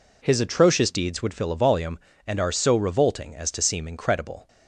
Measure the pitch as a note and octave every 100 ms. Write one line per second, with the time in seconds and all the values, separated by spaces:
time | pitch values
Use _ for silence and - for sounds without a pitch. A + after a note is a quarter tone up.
0 | _ _ - B2 A#2 - F3 - A#2+ -
1 | F2+ F2 A2 - E2+ E2 C3 F#2+ E2 E2
2 | _ _ - G2+ F2+ - C#3 A#2 G2+ F#2
3 | C#3+ - D2+ D2+ E2 - - F2+ D#2+ E2
4 | - G#2 D2+ - _ _